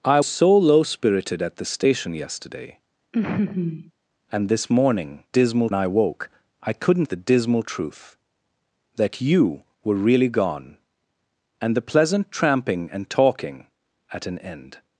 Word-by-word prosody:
I 140 +2 +5
so 175 +3 +3
low 160 -6 +7
spirited 100 -9 -1
at - - -5
the - - -7
station 125 -10 0
yesterday, 80 - -11 1.5
and 105 -2 -2
this 110 -1 -1
morning, 110 - +1
dismal 120 -2 +2
I 95 -1 0
woke, 105 +5 -1 0.3
I - - -2
couldn't 180 -3 +1
the 90 -5 -8
dismal 120 +1 +2
truth - - -9 0.8
that - - -2
you 130 - +2 0.2
were 105 - +1
really 120 +6 +3
gone, 115 - -3 0.8
and 115 +1 -1
the 120 - -2
pleasant 175 +6 +2
tramping 130 - 0
and 100 0 -8
talking 125 - 0 0.4
at - - -9
an 90 -1 -8
end. 75 -8 -15
115 Hz, 130 wpm, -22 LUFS, 95-135 Hz, 1.5 s, low